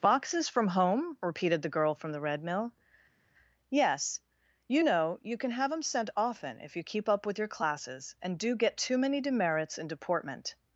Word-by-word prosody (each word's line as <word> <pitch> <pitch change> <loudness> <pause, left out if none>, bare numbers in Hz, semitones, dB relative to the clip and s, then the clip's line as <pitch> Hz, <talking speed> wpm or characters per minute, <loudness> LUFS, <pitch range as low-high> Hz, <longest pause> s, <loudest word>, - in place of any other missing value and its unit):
"Boxes 310 +4 +4
from 235 -5 +3
home?" 195 - +3
repeated 170 -1 +1
the 165 - -3
girl 155 0 +2
from 155 +1 -8
the 150 - -5
Red 150 0 -2
Mill. 205 +8 -2 1.0
"Yes. 285 +2 +3 0.5
You 295 +6 +4
know, 170 - +3
you 235 +3 -4
can 260 0 -2
have 270 +4 0
'em 320 0 -2
sent 250 -6 0
often 205 - -1
if 145 - -15
you 170 - -4
keep 215 +6 -4
up 205 -1 +3
with 205 0 -3
your 215 - 0
classes 145 -7 -4
and 180 -1 -4
do 235 +6 0
get 230 - +2
too 255 - +1
many 275 +2 +2
demerits 170 - +1
in 160 - -6
deportment. 155 -3 -4
195 Hz, 190 wpm, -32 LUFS, 160-250 Hz, 1.0 s, Boxes